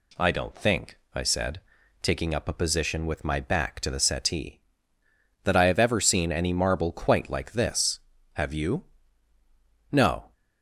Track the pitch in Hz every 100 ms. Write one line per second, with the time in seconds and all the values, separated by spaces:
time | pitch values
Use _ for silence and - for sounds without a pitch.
0 | _ - 87 71 60 - 107 95 - -
1 | _ 65 64 - 60 80 _ _ _ _
2 | - 82 82 76 - - 87 82 76 80
3 | 80 76 76 71 67 92 64 - 78 67
4 | - 65 - 85 - - _ _ _ _
5 | _ _ _ _ 98 90 90 90 120 113
6 | - 92 85 78 90 90 92 92 85 -
7 | - 101 - 69 - 113 98 - - -
8 | _ _ _ - 73 76 78 143 - _
9 | _ _ _ _ _ _ _ _ _ 143
10 | 101 57 - _ _ _